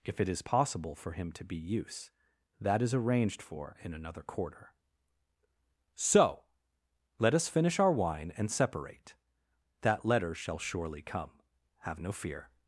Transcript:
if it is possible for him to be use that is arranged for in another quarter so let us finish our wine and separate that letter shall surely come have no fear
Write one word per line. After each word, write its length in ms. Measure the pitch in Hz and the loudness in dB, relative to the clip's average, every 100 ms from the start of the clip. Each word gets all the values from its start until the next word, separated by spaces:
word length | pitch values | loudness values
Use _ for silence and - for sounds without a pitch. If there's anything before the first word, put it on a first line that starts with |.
if 160 | - - | -6 -2
it 80 | 95 | 0
is 140 | 87 | 0
possible 560 | - 123 139 87 80 | 2 2 2 -2 -8
for 180 | 73 90 | -8 -8
him 200 | 87 87 | -6 -8
to 120 | 78 | -8
be 120 | 87 85 | -8 -8
use 540 | 85 107 - - - _ _ _ _ _ | -2 -4 -4 -12 -16 _ _ _ _ _
that 200 | 101 107 | 0 2
is 140 | 120 | 2
arranged 460 | 131 117 123 107 - | 0 2 2 2 -2
for 340 | - 76 71 - | -12 -10 -10 -10
in 120 | 87 | -10
another 300 | 80 80 80 | -8 -8 -10
quarter 520 | - - 82 - - _ _ _ _ _ _ _ _ _ _ _ _ | -8 -4 -6 -6 -20 _ _ _ _ _ _ _ _ _ _ _ _
so 500 | - - 208 131 - _ _ _ _ _ _ _ _ | -6 6 8 8 2 _ _ _ _ _ _ _ _
let 160 | 113 | 4
us 140 | 156 - | 4 2
finish 300 | 160 170 165 | 4 4 6
our 120 | 190 | 4
wine 400 | 143 87 78 82 101 | 4 2 0 -6 -4
and 140 | 107 | -2
separate 640 | - 131 - 69 - - - _ _ _ _ _ _ | 2 0 0 -10 -14 -20 -20 _ _ _ _ _ _
that 240 | 113 107 | 0 2
letter 300 | 110 120 87 | 2 2 2
shall 240 | 80 - 80 | -6 -6 -6
surely 440 | - 90 80 76 | -4 -4 -4 -6
come 380 | - 90 73 - _ _ _ _ | -6 -8 -8 -14 _ _ _ _
have 180 | - 78 | -8 -6
no 140 | 85 | -6
fear 380 | 104 87 71 - _ | -6 -8 -8 -14 _